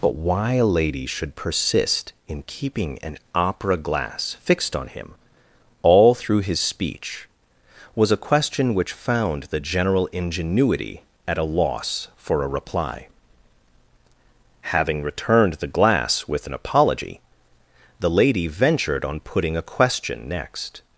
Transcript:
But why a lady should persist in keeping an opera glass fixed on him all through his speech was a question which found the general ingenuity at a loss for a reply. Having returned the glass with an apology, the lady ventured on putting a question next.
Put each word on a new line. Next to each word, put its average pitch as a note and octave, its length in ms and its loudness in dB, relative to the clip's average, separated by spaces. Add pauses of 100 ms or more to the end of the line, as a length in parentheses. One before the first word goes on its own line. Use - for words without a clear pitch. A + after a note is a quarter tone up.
But C2+ 140 2
why F2+ 380 0
a B2+ 120 4
lady D#2 400 0
should - 300 -8
persist - 760 -2 (140)
in D2 200 -8
keeping F#2 560 -6
an D#2 160 -10 (160)
opera F#2 420 0
glass D2 640 -4
fixed - 320 0
on C2+ 120 -6
him - 260 -14 (720)
all G2+ 320 10
through G#2+ 240 0
his F#2+ 200 -2
speech - 680 -6 (680)
was G#2+ 180 2
a G2+ 140 0
question C#3+ 480 0
which F#2 180 0
found G2+ 520 -2
the D#2 160 -4
general F2+ 500 0
ingenuity E2+ 960 -2 (240)
at E2 100 -2
a D#2+ 60 0
loss D#2 640 -2 (140)
for D2 220 0
a C#2 60 -2
reply. C#2 580 -4 (1500)
Having D#2 420 -2
returned G2 520 2
the - 120 -6
glass E2 600 2
with D2 200 -4
an C#2 60 -8
apology, C#2 680 0 (760)
the F2 120 0
lady G2+ 360 4
ventured E2 560 0
on D2 160 -6
putting E2 380 -2
a E2 60 -4
question B1+ 680 -2
next. - 520 -8 (160)